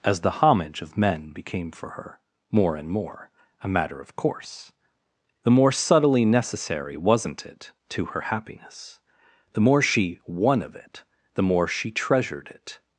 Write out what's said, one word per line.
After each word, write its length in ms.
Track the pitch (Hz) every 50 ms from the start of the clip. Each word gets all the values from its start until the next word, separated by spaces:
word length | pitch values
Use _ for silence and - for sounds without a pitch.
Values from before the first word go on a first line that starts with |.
| -
As 180 | 104 101 87
the 100 | - 95 - -
homage 400 | - 156 135 95 80 76 76 -
of 160 | 82 78 -
men 340 | 104 104 101 87 78 78 78
became 400 | 73 - - - - 92 85 82
for 200 | - - - -
her, 280 | - - - - - _ _ _ _ _ _ _
more 240 | - 107 98 85 78
and 140 | 76 73 80
more, 400 | 90 107 95 73 - - - _ _ _ _ _ _ _
a 60 | -
matter 320 | 98 95 90 80 73 73 67
of 160 | 69 - _
course, 560 | - - 156 - - - - - - - - _ _ _ _ _ _ _ _ _ _ _ _ _ _ _
the 80 | 120
more 200 | 123 131 131 139
subtly 540 | 135 - - - 175 156 147 147 135 123 113
necessary 720 | 107 113 123 117 - - - - - 85 76 69 71 71
wasn't 480 | 76 82 101 113 117 - 76 69 - -
it 260 | - - _ - - _ _ _ _
to 160 | - - 85
her 160 | 76 - 80
happiness. 800 | - - 113 110 110 - - - - - - - - - - _ _ _ _ _ _ _ _ _ _ _
The 80 | _ 113
more 220 | 107 127 139 143
she 380 | 135 - - 120 95 87 90 _ _
won 360 | - 85 85 101 131 139 113
of 120 | 82 - -
it, 300 | - - - - - _ _ _ _ _ _ _
the 80 | -
more 260 | 98 92 92 87 87 82
she 220 | - - - 113
treasured 580 | - - - - 135 131 120 - 80 69 - -
it. 320 | - - _ - - _ _ _ _